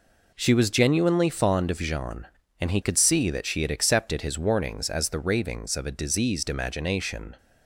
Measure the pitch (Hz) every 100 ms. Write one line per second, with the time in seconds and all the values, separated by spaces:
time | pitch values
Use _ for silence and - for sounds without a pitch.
0 | _ _ _ - - 120 107 - 123 160
1 | 175 175 170 - 107 95 90 85 80 76
2 | 62 57 - _ _ _ 87 101 - 87
3 | - 165 101 69 - 80 76 73 - 113
4 | - 76 78 71 87 110 67 53 - 80
5 | 78 80 78 110 92 58 55 - 69 69
6 | 71 101 123 85 - 69 64 73 80 95
7 | - 55 53 - _ _